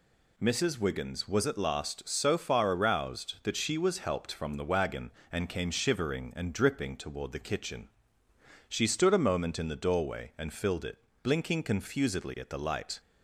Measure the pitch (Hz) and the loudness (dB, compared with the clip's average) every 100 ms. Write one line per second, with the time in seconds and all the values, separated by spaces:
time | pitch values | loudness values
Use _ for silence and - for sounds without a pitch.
0 | _ _ _ _ 110 120 175 135 101 82 | _ _ _ _ 0 2 0 2 0 0
1 | 67 65 - 104 135 - 85 73 73 - | -6 -8 0 2 2 0 0 0 -2 -8
2 | - - 143 170 - 127 104 87 110 90 | -4 0 2 2 2 4 4 4 4 2
3 | 67 62 - - 107 - - 156 185 180 | -2 -6 -10 -4 -4 -2 -2 0 0 0
4 | - 76 - - 76 73 73 95 92 69 | -2 -4 -4 -8 -6 -4 0 2 2 -2
5 | 62 - - 87 87 92 87 - - 104 | -10 -14 -6 -4 -2 -2 -2 0 2 2
6 | 80 65 62 67 87 - 135 135 69 65 | 0 -2 -6 -6 -6 4 4 4 -8 -6
7 | - 71 69 71 - 104 - 62 - _ | -8 -8 -6 -8 -4 -4 -4 -10 -14 _
8 | _ _ _ _ - - _ - 113 - | _ _ _ _ -20 -20 _ 0 2 6
9 | 185 196 120 90 85 85 80 73 92 90 | 6 6 4 4 0 -2 -4 0 2 2
10 | 71 58 60 - 78 - 101 87 - - | 2 -4 -10 -8 -8 -2 0 0 -4 -10
11 | _ _ 123 160 - 165 151 98 - - | _ _ 0 0 0 -2 2 0 0 0
12 | 135 95 69 62 - 69 76 69 - - | 0 0 -4 -8 -8 -4 -2 -2 -6 -12
13 | _ _ | _ _